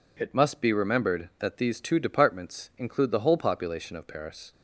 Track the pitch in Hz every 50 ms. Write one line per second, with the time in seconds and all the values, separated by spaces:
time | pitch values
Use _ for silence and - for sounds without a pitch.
0 | _ _ _ - - - - 127 143 147 - - - 117 107 104 101 98 117 127
1 | 110 98 90 85 85 - _ _ - 98 - - 127 120 110 - - - 165 165
2 | 135 107 - - 143 120 90 90 87 - - - - - _ - 120 110 - -
3 | 139 120 110 104 110 151 170 165 - 107 90 - - 85 85 80 - - 87 82
4 | 76 - - 78 78 80 - - - - _ _